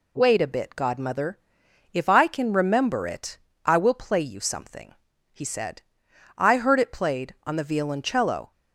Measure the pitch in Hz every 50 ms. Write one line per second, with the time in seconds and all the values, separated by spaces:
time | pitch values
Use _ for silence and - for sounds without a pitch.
0 | _ _ _ 131 247 254 233 190 160 135 131 127 - _ - - 139 123 120 127
1 | 135 127 127 139 143 165 202 _ _ _ _ _ _ _ _ _ _ _ - 180
2 | 165 - 190 233 311 330 - - 254 226 202 190 185 185 208 247 269 240 156 110
3 | 87 87 85 - - - - _ _ _ _ _ _ - 165 170 180 240 254 -
4 | - - 214 180 156 131 98 98 - - - 80 - - - - - - _ _
5 | _ _ _ _ _ _ _ - 147 - - - 110 95 - - _ _ _ _
6 | _ _ _ _ - _ _ - 185 202 247 254 226 262 269 262 247 - - -
7 | 185 160 135 127 131 - - _ _ - 156 160 147 147 156 147 147 147 143 139
8 | 135 - - 254 233 170 101 73 57 _ _ _ _ _